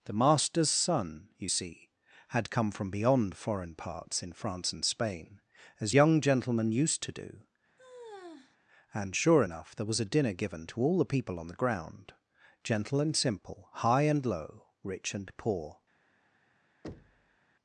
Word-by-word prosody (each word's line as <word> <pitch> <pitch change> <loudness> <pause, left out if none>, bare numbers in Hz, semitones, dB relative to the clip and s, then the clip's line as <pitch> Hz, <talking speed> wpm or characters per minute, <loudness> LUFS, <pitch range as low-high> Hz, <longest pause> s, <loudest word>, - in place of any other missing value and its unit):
"The 115 - -9
master's 150 +6 +4
son, 105 - +1
you 100 - -8
see, 90 -2 -2 0.4
had - - -2
come 115 -3 0
from 100 0 -6
beyond 110 -2 +2
foreign 95 -7 -5
parts - - -6
in 90 - -11
France 90 -2 -4
and - - -8
Spain 100 -3 -2 0.4
as 110 +4 +1
young 155 +3 +8
gentlemen 120 -5 +2
used 140 +8 +2
to - - -5
do, - - -15 1.5
and, 100 -4 -6
sure 160 - +6
enough, 80 -6 -7
there 110 - -5
was 110 +1 0
a 115 - -1
dinner 130 +1 +2
given 85 -4 -7
to 115 - -9
all 145 +9 +3
the 155 - +4
people 125 -11 -3
on 85 0 -11
the 90 - -13
ground, 110 -8 -4 0.5
gentle 110 +4 -1
and 150 +1 0
simple, 110 - -1
high 120 +4 +3
and 150 -2 +2
low, 100 -11 -6
rich - - -6
and 100 -3 -10
poor. - - -5
110 Hz, 155 wpm, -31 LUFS, 95-135 Hz, 1.5 s, young